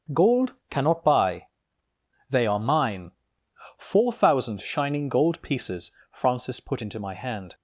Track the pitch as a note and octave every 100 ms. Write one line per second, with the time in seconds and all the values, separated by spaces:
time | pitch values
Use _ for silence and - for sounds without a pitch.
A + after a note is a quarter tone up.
0 | - C#3+ G3 B3 B3+ _ _ C#3+ C#3+ E3
1 | - C3+ F#2+ F2 - _ _ _ _ _
2 | _ _ _ B2+ A2+ G#2 A2+ D#3 B2+ F#2+
3 | F2 _ _ _ _ _ - _ - G3
4 | B3 A3 F3 C#3 A#2+ G#2 - - C#3+ D3
5 | C#3+ B2+ D#3+ D#3+ - C3+ - F2+ - _
6 | _ - C3 B2 - B2 - C3 G#2+ A2
7 | G2 F#2 B2 G#2+ F#2 -